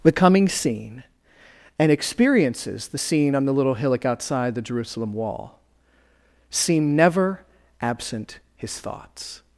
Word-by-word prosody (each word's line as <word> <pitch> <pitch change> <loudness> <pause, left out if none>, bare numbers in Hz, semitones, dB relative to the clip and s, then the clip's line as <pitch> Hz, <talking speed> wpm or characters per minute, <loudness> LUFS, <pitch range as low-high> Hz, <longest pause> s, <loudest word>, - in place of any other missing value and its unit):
The 160 - +8
coming 185 +3 +5
scene 110 -4 -4 0.7
and 155 0 +4
experiences 215 - +1
the - - -9
scene 145 -1 +1
on 135 0 +1
the 135 - +1
little 135 -1 +1
hillock 130 -3 -1
outside 125 -1 -2
the 120 - -5
Jerusalem 115 -2 -6
wall 110 0 -8 0.9
seem 150 -3 +2
never 185 +4 +3 0.4
absent 120 -2 -6 0.2
His - - -9
thoughts. - - -13
135 Hz, 125 wpm, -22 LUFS, 120-160 Hz, 0.9 s, The